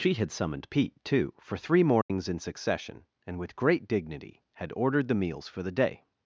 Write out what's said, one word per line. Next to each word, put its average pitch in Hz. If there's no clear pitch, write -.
She 180
had 107
summoned 76
Pete, -
too, 110
for -
three 175
mornings 110
in 87
succession, -
and 90
with 87
great 143
dignity 78
had -
ordered 131
the 113
meals 78
for -
the 92
day. -